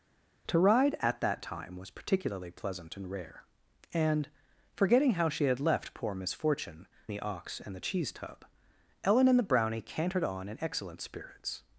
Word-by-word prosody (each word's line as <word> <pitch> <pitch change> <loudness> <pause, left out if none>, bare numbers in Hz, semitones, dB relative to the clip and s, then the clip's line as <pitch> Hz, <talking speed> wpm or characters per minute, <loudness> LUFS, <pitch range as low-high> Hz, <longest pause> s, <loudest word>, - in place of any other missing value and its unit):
To 165 - +4
ride 245 +10 +6
at 115 +1 +1
that - - 0
time 90 - -8
was 95 +1 -11
particularly 100 - -2
pleasant 90 -3 -7
and 95 -2 -8
rare; 95 -4 -8 0.5
and, 155 -3 +2 0.5
forgetting 245 +5 +5
how 170 -2 +2
she 150 -1 +1
had 130 -2 +2
left 160 +3 +1
poor 100 - -4
Miss 95 -1 -3
Fortune, 105 - -2 0.2
the 105 -1 -5
ox 105 -4 -6
and 100 -2 -9
the 90 - -7
cheese 175 - 0
tub, - - -12 0.6
Ellen 245 +7 +7
and 255 -1 +7
the 235 -9 +1
Brownie 115 -3 +3
cantered 180 - -2
on 95 +1 -3
in 110 - -8
excellent 95 - -4
spirits. - - -8
125 Hz, 175 wpm, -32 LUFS, -, 0.6 s, Ellen